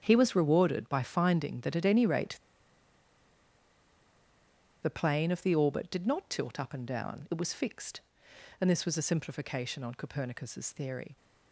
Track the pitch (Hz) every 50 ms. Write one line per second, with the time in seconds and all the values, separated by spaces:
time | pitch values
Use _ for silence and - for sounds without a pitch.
0 | - - 226 233 254 - - 185 160 143 156 175 185 156 143 - 110 - 143 135
1 | 123 - - - 175 180 175 165 147 - - 120 - 147 139 170 165 196 208 233
2 | 247 190 143 123 - - - - _ _ _ _ _ _ _ _ _ _ _ _
3 | _ _ _ _ _ _ _ _ _ _ _ _ _ _ _ _ _ _ _ _
4 | _ _ _ _ _ _ _ _ _ _ _ _ _ _ _ _ - 156 - -
5 | - 156 143 151 160 170 180 - - 190 170 156 151 143 139 - - - - 175
6 | 175 220 285 381 - _ - - - 123 - - 135 - - 131 123 117 131 113
7 | 101 - - - 143 - 165 165 175 - - - 269 - - - - - - -
8 | _ _ _ _ _ - - - - - - _ 185 185 175 - - 170 151 160
9 | 143 - 170 160 - - - - 135 - - 131 123 - - 147 131 117 123 -
10 | - - - 147 131 123 120 - 139 120 - - 139 - - - 147 131 131 123
11 | - - 143 _ _ _ _ _ _ _